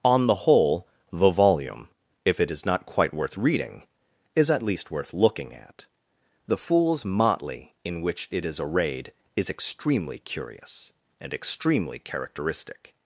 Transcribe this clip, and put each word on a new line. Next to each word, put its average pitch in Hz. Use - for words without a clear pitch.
On 127
the 110
whole, 90
the 92
volume, 76
if 90
it 82
is 80
not 92
quite -
worth 76
reading, 73
is 156
at 135
least 104
worth 73
looking 82
at. -
The 104
fool's 165
motley 92
in 85
which 85
it 87
is 80
arrayed 76
is 95
extremely 87
curious -
and 69
extremely 82
characteristic. -